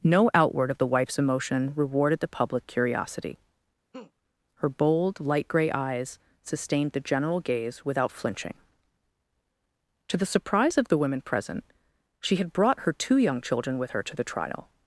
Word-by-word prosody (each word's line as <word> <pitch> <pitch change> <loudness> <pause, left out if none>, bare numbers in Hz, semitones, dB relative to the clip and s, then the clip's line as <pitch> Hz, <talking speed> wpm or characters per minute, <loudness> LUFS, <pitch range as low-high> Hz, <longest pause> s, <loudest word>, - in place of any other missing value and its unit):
No 190 +7 +6
outward 145 -5 +4
of 135 - -3
the 130 - +3
wife's 130 +2 +1
emotion 130 0 0
rewarded 145 +2 +2
the - - -5
public 125 0 -2
curiosity: 125 0 -3 1.2
her 145 - 0
bold 160 +7 +1
light 145 -1 0
gray 160 -1 +3
eyes 130 -1 -4 0.2
sustained 145 -1 -2
the 140 - -3
general 150 +6 0
gaze 120 -6 -4
without 135 -2 0
flinching. - - -6 1.5
To - - -1
the 195 0 -1
surprise 230 - +2
of 270 - +3
the 165 - +5
women 135 -3 -1
present, - - -4 0.6
she 195 - +2
had 185 -3 -3
brought 215 +10 +3
her 165 - +1
two 260 - +2
young 135 - +2
children 130 +1 -2
with 130 - -4
her - - -3
to - - -8
the - - -2
trial. - - -6
145 Hz, 160 wpm, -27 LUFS, 130-170 Hz, 1.5 s, No